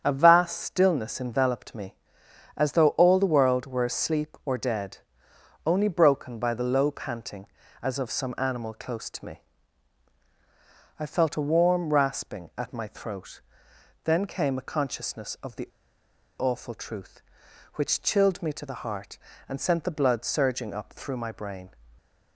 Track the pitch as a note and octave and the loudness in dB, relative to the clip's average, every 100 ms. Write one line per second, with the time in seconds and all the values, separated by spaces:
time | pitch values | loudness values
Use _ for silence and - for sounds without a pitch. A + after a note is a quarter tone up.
0 | D3 C#3 E3 F3 F3 - - - F#3 D3+ | -2 6 8 8 6 -8 -6 2 4 2
1 | A2 - B2 B2 C3 A#2+ - A#2 F#2+ _ | -4 -6 -2 2 2 0 -8 -12 -12 _
2 | _ _ _ - - - D3 - D#3 - | _ _ _ -20 -20 -2 0 4 4 6
3 | F3+ F#3 F#3+ D3+ C3 B2+ C3 B2+ B2 - | 6 6 4 4 4 2 -2 -2 -2 -2
4 | - D#3 D3+ - - B2+ B2+ A2 G2 - | -2 -2 -4 -8 -6 -2 -2 -2 -6 -12
5 | _ _ _ - _ _ D#3 F#3 G#3 E3+ | _ _ _ -20 _ _ 0 2 0 6
6 | D#3 C#3 - A#2 A#2+ A#2 B2 C3 C#3+ - | 4 4 -4 -4 -2 0 0 2 2 -2
7 | - A#2 - G2 G2+ _ - - B2+ B2+ | -8 -8 -8 -12 -14 _ -20 -6 -4 -4
8 | B2 - B2+ - C3 B2 A2+ A2 - A#2 | -4 -4 -6 -4 -4 -4 -8 -8 -8 -8
9 | - - - D#2+ _ _ _ _ _ _ | -8 -12 -14 -14 _ _ _ _ _ _
10 | _ _ _ _ _ _ _ - _ - | _ _ _ _ _ _ _ -20 _ -10
11 | D3+ - D#3+ - C#3+ E3 F3 F3+ E3 D3 | -4 0 0 0 2 4 4 2 2 2
12 | C#3 - - G2+ F2 - A#2+ A#2+ G#2+ - | 2 -2 -10 -10 -10 -8 -8 -6 -8 -8
13 | A#2 G2 - - _ _ _ - _ _ | -8 -8 -10 -20 _ _ _ -20 _ _
14 | - E3 G3 - D3 C3 - D#3 C#3 - | -2 0 0 -2 -2 -2 -4 -4 -4 -6
15 | - - G#2+ - C3 - - _ _ _ | -10 -10 -12 -10 -10 -10 -12 _ _ _
16 | _ _ _ - C3 A#2+ - A2+ - G#2+ | _ _ _ -2 -2 -2 -6 -12 -8 -8
17 | - - _ _ - - - - C#3+ - | -10 -20 _ _ -20 -20 -14 -4 -2 -2
18 | - G3+ G3 F3+ D#3+ C#3+ C3+ B2 A#2 G2+ | 0 4 2 2 -6 -6 -10 -8 -6 -6
19 | - - - - - C#3 - E3+ F3 D3+ | -8 -20 -20 -20 -10 -4 0 0 0 2
20 | C3+ A#2 - - C3+ A#2+ A2+ F#2 - - | 2 2 -2 0 0 0 -6 -8 -10 -12
21 | - B2+ A#2 A2 G2+ F#2+ F#2 - - - | -8 -6 -6 -8 -8 -8 -12 -20 -20 -20
22 | _ _ _ | _ _ _